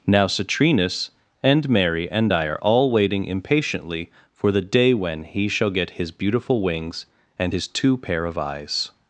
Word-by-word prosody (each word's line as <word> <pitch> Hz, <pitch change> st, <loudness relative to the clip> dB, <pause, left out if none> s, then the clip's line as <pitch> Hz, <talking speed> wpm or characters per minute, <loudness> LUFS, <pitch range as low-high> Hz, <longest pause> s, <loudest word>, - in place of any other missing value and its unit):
Now 100 Hz, 0 st, +5 dB
Citrinus 95 Hz, -, +1 dB, 0.3 s
and 145 Hz, +2 st, +4 dB
Mary 85 Hz, -6 st, +2 dB
and 110 Hz, -2 st, +1 dB
I 80 Hz, -3 st, +2 dB
are 75 Hz, -, -4 dB
all 125 Hz, +6 st, +4 dB
waiting 100 Hz, -3 st, +2 dB
impatiently 90 Hz, -, -2 dB, 0.2 s
for 100 Hz, -, 0 dB
the 100 Hz, 0 st, +1 dB
day 125 Hz, +7 st, +4 dB
when 85 Hz, -8 st, -4 dB
he 100 Hz, +5 st, -3 dB
shall 105 Hz, +1 st, +1 dB
get 95 Hz, -2 st, -2 dB
his 85 Hz, -2 st, -6 dB
beautiful 115 Hz, +6 st, -1 dB
wings 85 Hz, -2 st, -4 dB, 0.3 s
and 90 Hz, 0 st, -2 dB
his 90 Hz, -, -3 dB
two 130 Hz, -1 st, +1 dB
pair 85 Hz, -8 st, -3 dB
of 85 Hz, -, -7 dB
eyes. 75 Hz, 0 st, -3 dB
95 Hz, 170 wpm, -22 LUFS, 85-115 Hz, 0.3 s, Now